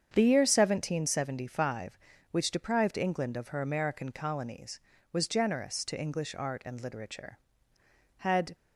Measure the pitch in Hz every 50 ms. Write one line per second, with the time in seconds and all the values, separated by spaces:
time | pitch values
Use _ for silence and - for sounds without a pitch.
0 | _ _ - 208 220 240 254 277 277 262 - - 214 190 202 190 - - 175 165
1 | 156 147 - 156 139 139 135 127 127 123 - - 156 143 123 113 90 98 - _
2 | - - - _ _ _ - 170 - - - 170 - - 233 233 220 196 - -
3 | - 185 165 - 135 120 117 120 120 - - 143 139 139 147 151 156 151 143 -
4 | 139 131 - - 156 151 156 143 123 117 110 - - - - - _ _ _ _
5 | _ _ - 170 165 - - 220 226 220 170 131 104 - - - - - 156 -
6 | 151 156 147 156 151 - - - 139 135 131 123 - - 123 120 120 123 - 110
7 | 110 - - - - - - _ _ _ _ _ _ _ _ _ _ _ _ _
8 | _ _ _ _ - 190 185 185 175 - 170 _ _ _ _